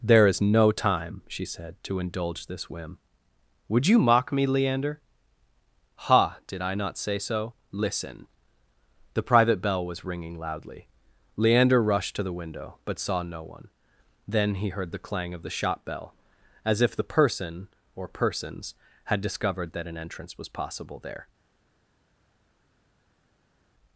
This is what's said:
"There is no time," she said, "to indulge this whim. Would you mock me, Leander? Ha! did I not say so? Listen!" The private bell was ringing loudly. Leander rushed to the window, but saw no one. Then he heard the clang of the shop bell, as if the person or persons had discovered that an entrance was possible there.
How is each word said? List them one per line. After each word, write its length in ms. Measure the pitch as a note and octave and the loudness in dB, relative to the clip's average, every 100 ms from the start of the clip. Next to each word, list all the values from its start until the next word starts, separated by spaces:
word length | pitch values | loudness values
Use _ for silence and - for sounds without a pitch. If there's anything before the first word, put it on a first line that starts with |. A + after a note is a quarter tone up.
"There 220 | A2 A2+ | 8 8
is 160 | G2+ F#2 | 8 6
no 300 | G2+ A2 G#2+ | 4 6 6
time," 500 | G#2+ G#2+ F2 E2+ G2 - | 4 0 0 -4 -12 -12
she 180 | - | -8
said, 360 | F#2 - E2 F2 | -8 -8 -12 -12
"to 160 | - F#2+ | -6 -4
indulge 480 | F2+ F#2 E2+ E2+ - | -2 -4 -4 -6 -10
this 220 | F2+ - | -10 -8
whim. 280 | E2+ D#2+ - _ _ _ _ _ _ _ | -10 -10 -14 _ _ _ _ _ _ _
Would 180 | A2+ | 2
you 140 | D3 A3+ | 6 6
mock 320 | B2 A#2+ - | 6 4 2
me, 160 | C#3 C#3 | 0 2
Leander? 520 | C3+ C3+ C3+ C#3+ D3 _ _ _ _ _ _ _ _ _ - - | 2 2 0 -4 -8 _ _ _ _ _ _ _ _ _ -14 4
Ha! 320 | B2+ F2 - - | 6 6 -4 -12
did 140 | F#2 | -6
I 120 | F#2 | -4
not 240 | G2 G2+ - | -2 -4 -4
say 220 | - G2+ | -4 -4
so? 340 | - A2 A2 _ _ | -2 -4 -4 _ _
Listen!" 560 | G2+ G#2 - C#2 A#1 - _ _ _ _ _ _ _ - | -4 -2 -2 -8 -12 -18 _ _ _ _ _ _ _ -6
The 80 | - | -4
private 400 | - A#2+ A2+ G2+ | 4 6 6 2
bell 240 | G#2 F#2+ | 0 -2
was 200 | F2+ F2 | -4 -6
ringing 340 | F#2 F2+ E2 E2 | -6 -6 -6 -8
loudly. 480 | D#2+ D#2 D#2+ - - _ _ _ _ - | -8 -8 -10 -18 -20 _ _ _ _ 0
Leander 460 | A2+ A#2+ B2+ B2+ | 4 6 6 6
rushed 320 | G#2+ G2+ - | 4 2 0
to 80 | - | -4
the 100 | F#2+ | -4
window, 460 | F2 E2 D2+ D#2 - | -4 -8 -10 -12 -10
but 160 | - F#2+ | -8 -6
saw 220 | - F#2 | -2 -2
no 220 | F2 E2+ | -4 -8
one. 260 | D#2+ D#2+ - _ _ _ _ _ - | -12 -16 -20 _ _ _ _ _ -2
Then 280 | G#2+ G#2 | 0 2
he 140 | G2 G2+ | 0 -4
heard 220 | G2+ F2+ | -4 -6
the 80 | F2+ | -8
clang 360 | - G2 F2 | -6 -4 -4
of 80 | F2 | -8
the 60 | E2 | -8
shop 340 | - G2 F2 | -2 -2 -2
bell, 300 | - D#2 D#2+ _ _ _ _ _ | -6 -10 -10 _ _ _ _ _
as 160 | A2+ G#2+ | -2 2
if 140 | A#2+ | 2
the 80 | - | 0
person 640 | - - C#3 - F2 E2+ G2 _ _ | 0 2 2 2 -8 -10 -14 _ _
or 120 | - F#2 | -12 -12
persons 680 | - A#2 - E2+ E2 - - _ _ | -2 -2 -2 -10 -10 -14 -16 _ _
had 160 | - G2+ | -4 -2
discovered 520 | F#2+ - G#2 F2+ E2+ | -2 -2 -4 -2 -6
that 140 | F2 E2 | -6 -8
an 100 | E2 | -8
entrance 400 | D#2+ - E2+ - | -10 -12 -14 -14
was 120 | D#2+ | -12
possible 500 | - D2 - D#2+ C#2+ | -8 -8 -8 -12 -10
there. 280 | C2+ - - _ _ _ _ _ _ _ _ _ _ _ _ _ _ _ _ _ _ _ _ _ _ _ _ _ _ | -10 -12 -16 _ _ _ _ _ _ _ _ _ _ _ _ _ _ _ _ _ _ _ _ _ _ _ _ _ _